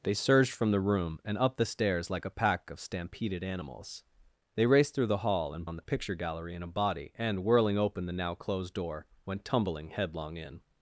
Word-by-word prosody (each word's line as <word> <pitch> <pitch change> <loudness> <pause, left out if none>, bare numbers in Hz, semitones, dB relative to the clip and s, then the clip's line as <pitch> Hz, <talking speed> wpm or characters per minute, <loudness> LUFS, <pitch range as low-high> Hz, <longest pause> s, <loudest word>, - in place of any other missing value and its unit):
They 100 - +1
surged 135 +4 +6
from 110 -4 +1
the 100 - +4
room 95 -5 0
and 105 0 -3
up 130 +2 +2
the 115 - +3
stairs 100 -6 0
like - - -4
a - - -5
pack - - +1
of - - -12
stampeded 95 +1 -5
animals; 90 -10 -8 0.5
they 110 - +4
raced 145 +3 +6
through 130 - +3
the 105 -3 0
hall 100 -9 0
and 85 +1 -9
on 85 0 -7
the 85 - -12
picture - - -3
gallery 85 0 -6
in 85 - -9
a 85 -1 -10
body, 100 -2 -1
and, 105 -5 -2
whirling 110 -3 +5
open 100 -3 0
the 90 - -5
now 90 -1 -2
closed 95 -1 -5
door, 85 -5 -5 0.2
went 95 +1 -6
tumbling 90 - -1
headlong 80 -4 -5
in. 80 - -13
95 Hz, 215 wpm, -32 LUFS, 85-110 Hz, 0.5 s, surged